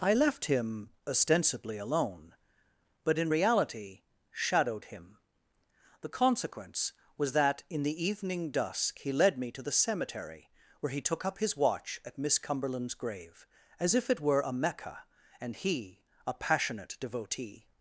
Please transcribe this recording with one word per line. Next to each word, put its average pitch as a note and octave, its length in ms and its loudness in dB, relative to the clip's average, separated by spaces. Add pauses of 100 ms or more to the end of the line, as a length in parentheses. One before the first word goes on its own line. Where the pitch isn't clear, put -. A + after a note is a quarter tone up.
I G3+ 120 6
left C#4+ 300 2
him A2+ 440 0 (180)
ostensibly C#3 680 2
alone, G2+ 560 -2 (680)
but D#3 160 2
in E3 100 0
reality D#3 760 2 (280)
shadowed B2 540 0
him. F#2 320 -16 (840)
The D3+ 120 -10
consequence - 800 -2 (240)
was C#3 160 0
that, C#3+ 360 4
in D3+ 140 -2
the D3+ 180 -2
evening F3+ 520 -2
dusk, - 460 -2
he C#3 120 -4
led D3+ 260 4
me B2+ 140 -4
to B2+ 120 -12
the C#3 100 -4
cemetery, G#2 800 -4 (280)
where C3 140 -2
he C#3+ 80 -2
took - 260 -2
up F#3+ 140 -4
his - 180 -2
watch B2 480 0
at - 140 -10
Miss C#3+ 180 2
Cumberland's B2+ 560 -4
grave, G2 540 -8 (320)
as F3+ 160 2
if B3 160 2
it F#3+ 100 2
were C#3+ 200 4
a C#3 120 -4
Mecca C#3+ 460 -4 (420)
and A#2+ 140 -6
he C3 480 -4 (240)
a B2+ 60 -2
passionate - 680 -2
devotee. A2+ 680 -8 (140)